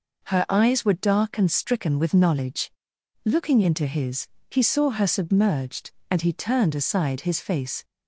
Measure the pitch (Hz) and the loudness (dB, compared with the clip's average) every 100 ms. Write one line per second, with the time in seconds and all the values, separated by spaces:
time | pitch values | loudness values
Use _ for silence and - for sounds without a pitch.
0 | _ _ - 185 - 196 233 254 214 180 | _ _ -2 -2 2 2 2 2 0 0
1 | 208 202 214 - 185 - - 240 165 143 | 2 2 0 0 0 0 -4 -2 0 0
2 | 160 185 180 143 131 - - _ _ _ | 2 4 4 2 -4 -8 -10 _ _ _
3 | _ _ 214 311 320 254 185 160 143 151 | _ _ -2 -2 2 2 4 0 -2 -2
4 | 127 131 - - _ 269 240 294 294 220 | -4 -6 -12 -20 _ -2 0 0 0 0
5 | 196 - 170 196 214 143 131 - - - | -2 0 0 2 2 0 -4 -10 -16 -20
6 | _ 175 170 165 - 262 185 143 - 196 | _ -2 -2 -2 -2 0 2 0 -2 -2
7 | 147 131 170 170 - 160 131 - - _ | 0 -2 -4 -4 -2 -4 -4 -10 -14 _